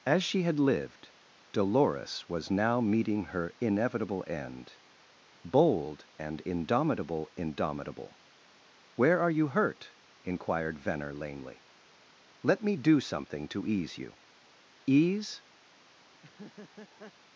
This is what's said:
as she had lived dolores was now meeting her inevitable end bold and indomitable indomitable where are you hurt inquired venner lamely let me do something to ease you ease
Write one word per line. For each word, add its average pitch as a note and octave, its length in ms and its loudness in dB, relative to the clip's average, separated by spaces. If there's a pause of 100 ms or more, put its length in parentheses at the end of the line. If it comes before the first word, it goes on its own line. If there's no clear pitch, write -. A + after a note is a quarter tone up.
as E3+ 180 4
she F#3 200 0
had E3 160 0
lived G#2 520 0 (400)
dolores G2 760 0
was E2+ 220 -4
now A2+ 320 2
meeting G#2+ 440 0
her E2+ 360 -4
inevitable G#2 640 0
end B1+ 520 -8 (640)
bold F2 640 2 (100)
and D#2 240 -6
indomitable F2 920 -2
indomitable D2+ 840 -6 (760)
where D#3+ 240 4
are E3+ 100 2
you D#3 200 2
hurt C#3+ 420 0 (340)
inquired E2 540 -2
venner D2 340 -4
lamely C#2 500 -10 (760)
let F#3 220 2
me G#3 140 2
do D3 260 6
something D2 480 -6
to F#2+ 160 -4
ease F#2 320 0
you B1 180 -12 (680)
ease F3 560 2 (1900)